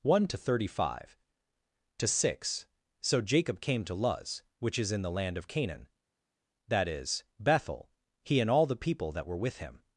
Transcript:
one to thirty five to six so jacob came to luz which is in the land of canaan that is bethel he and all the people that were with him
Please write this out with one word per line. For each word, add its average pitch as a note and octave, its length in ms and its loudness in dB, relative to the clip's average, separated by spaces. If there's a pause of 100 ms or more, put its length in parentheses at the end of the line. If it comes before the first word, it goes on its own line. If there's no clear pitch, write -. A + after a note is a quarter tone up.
one G3 260 6
to - 80 -4
thirty A2+ 460 0
five A#1+ 320 -6 (840)
to A#2 80 0
six - 580 0 (360)
so B2+ 200 2
jacob A2+ 400 2
came A#2+ 240 -2
to F#2 80 -6
luz G2+ 480 -2 (160)
which A#2+ 220 -2
is G#2 120 0
in G#2 120 0
the F2 80 -2
land F#2 260 -2
of E2+ 100 -8
canaan D#2+ 420 -6 (800)
that G2 200 2
is C#2+ 360 -4 (140)
bethel G#2+ 520 0 (340)
he C#3 160 4
and A2+ 100 2
all D3+ 160 6
the C3 100 -2
people A#2 360 -4
that D#2 140 -6
were F2 100 -6
with A#2 220 -4
him C2 240 -14 (140)